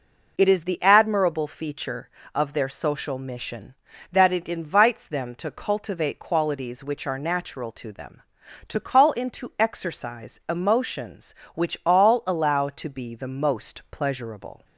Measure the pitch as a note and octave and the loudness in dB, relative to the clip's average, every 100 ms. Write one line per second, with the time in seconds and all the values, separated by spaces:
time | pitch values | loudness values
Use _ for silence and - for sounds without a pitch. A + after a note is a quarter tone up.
0 | _ _ _ - F#3+ F#3 F3 F3+ F#3 G#3 | _ _ _ 2 4 4 0 2 6 6
1 | A3 G#3 F3+ D#3+ D3+ - D#3 C#3+ - A#2+ | 6 2 2 0 -6 -6 -8 -6 -8 -8
2 | A2+ _ - - D3 D3 C#3 - D#3 C#3+ | -12 _ -6 -2 0 0 -2 0 -2 -2
3 | - C3 C3 A#2+ - A2+ G#2+ - _ - | -4 -6 -8 -8 -8 -10 -14 -20 _ -20
4 | - F#3+ F#3 F3+ E3 E3+ D3+ G3 A#3 - | 0 4 6 4 -2 -6 2 4 4 2
5 | - C#3+ B2 A#2+ D3+ - - G#3 - F3 | -6 -6 -6 -8 -10 -8 -4 -2 -2 -2
6 | D3+ - - E3 D#3 C#3 B2 B2 C#3 C#3+ | -2 -4 -2 0 0 -2 -6 -8 -6 -6
7 | C#3+ C3+ D#3 F3+ - - A#2 - A2 G2 | -4 -4 -4 -4 -6 -8 -10 -8 -12 -12
8 | D2+ - _ _ - - - G#3+ - C4 | -14 -16 _ _ -20 -20 -6 -6 2 6
9 | D4+ - B3+ - - - A3+ - F3+ - | 6 4 -4 -6 -10 -2 0 0 -4 -4
10 | A#2+ A#2+ A#2 - - F3 F#3+ A#3 A#3+ - | -8 -8 -10 -8 -4 -2 2 2 2 -4
11 | A2 E2+ - - - - E3+ - E3 F#3 | -8 -8 -10 -10 -14 -2 -2 0 2 6
12 | G#3 A#3 F#3+ E3+ D3+ C#3+ C#3+ - D3+ C3+ | 6 4 0 0 2 2 0 -4 -8 -8
13 | A#2+ A#2 C3 C3 D3 A2+ - - - - | -8 -8 -8 -2 0 0 -4 -8 -12 -4
14 | C#3 C3 A2+ G#2 - G1+ _ | -2 -2 -6 -10 -12 -16 _